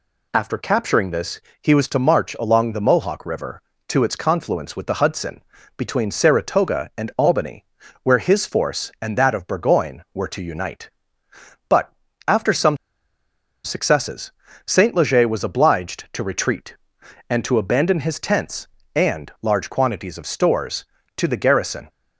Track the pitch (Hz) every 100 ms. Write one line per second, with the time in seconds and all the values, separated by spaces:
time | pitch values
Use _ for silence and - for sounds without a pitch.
0 | _ _ _ 113 107 107 - 214 - 123
1 | 95 85 87 - _ _ - 147 135 131
2 | 131 151 - - 110 113 117 107 107 165
3 | 90 78 82 80 67 - _ _ - 143
4 | 113 - - 170 - 87 73 - - 107
5 | 156 - - - _ _ - - 123 131
6 | 107 - 160 123 - 196 185 76 78 -
7 | 110 - 156 135 76 57 _ _ - _
8 | 127 127 - 208 - 107 76 - - _
9 | 110 107 131 107 - 95 120 160 78 69
10 | - 92 95 - 87 80 92 - - _
11 | _ _ _ - - _ _ - - _
12 | _ _ - 208 - 160 156 151 _ _
13 | _ _ _ _ _ _ - - - 147
14 | - 62 - _ _ - - - 226 180
15 | 139 127 117 107 101 120 151 101 90 -
16 | - - 95 - - 107 - - _ _
17 | - - _ 120 113 120 95 123 175 175
18 | 151 - - 196 87 - - _ _ 147
19 | 175 82 71 - 107 104 - - 131 101
20 | 95 85 78 - 175 90 65 - - _
21 | _ - 156 117 123 135 92 71 73 _
22 | _